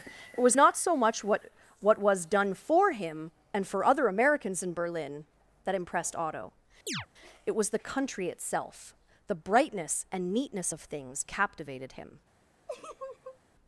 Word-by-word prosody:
It -, -, -9 dB
was 250 Hz, +1 st, +6 dB
not 310 Hz, +5 st, +8 dB
so 350 Hz, -3 st, +2 dB
much 225 Hz, -4 st, +2 dB
what 210 Hz, +1 st, -1 dB, 0.3 s
what 210 Hz, +1 st, +4 dB
was 200 Hz, -4 st, +2 dB
done 200 Hz, +2 st, +1 dB
for 340 Hz, -, +4 dB
him 165 Hz, -, -8 dB, 0.2 s
and 195 Hz, -3 st, -2 dB
for 195 Hz, -1 st, -2 dB
other 255 Hz, +3 st, +5 dB
Americans 225 Hz, -, +2 dB
in 180 Hz, -2 st, -5 dB
Berlin 160 Hz, -4 st, -6 dB, 0.4 s
that 190 Hz, +1 st, -1 dB
impressed 175 Hz, -2 st, -4 dB
Otto. 155 Hz, -3 st, -6 dB, 0.9 s
It 415 Hz, -, -2 dB
was 210 Hz, -1 st, +1 dB
the 220 Hz, -1 st, -2 dB
country 270 Hz, -, -4 dB
itself -, -, -7 dB, 0.3 s
the 205 Hz, -, -2 dB
brightness 190 Hz, -, +1 dB
and 185 Hz, 0 st, -4 dB
neatness 205 Hz, -9 st, -2 dB
of 165 Hz, -, -11 dB
things 140 Hz, -3 st, -7 dB
captivated 150 Hz, -10 st, -4 dB
him. -, -, -18 dB
195 Hz, 145 wpm, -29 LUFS, 165-235 Hz, 0.9 s, not